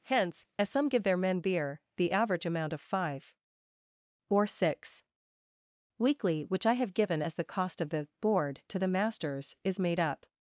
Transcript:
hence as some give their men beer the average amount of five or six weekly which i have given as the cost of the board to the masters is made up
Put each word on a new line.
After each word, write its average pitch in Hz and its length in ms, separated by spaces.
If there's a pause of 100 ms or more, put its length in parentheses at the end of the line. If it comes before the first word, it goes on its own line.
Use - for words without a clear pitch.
hence 208 420 (120)
as 202 120
some 277 200
give 240 140
their 185 140
men 185 220
beer 160 420 (160)
the 175 140
average 196 340
amount 160 280
of 151 80
five 156 540 (920)
or 202 180
six - 560 (960)
weekly 196 480
which 185 200
i 226 80
have 240 200
given 185 280
as 156 160
the 170 100
cost - 360
of 151 80
the 151 180 (140)
board 165 460
to - 120
the 185 80
masters 185 760
is 190 160
made 175 180
up 156 300 (220)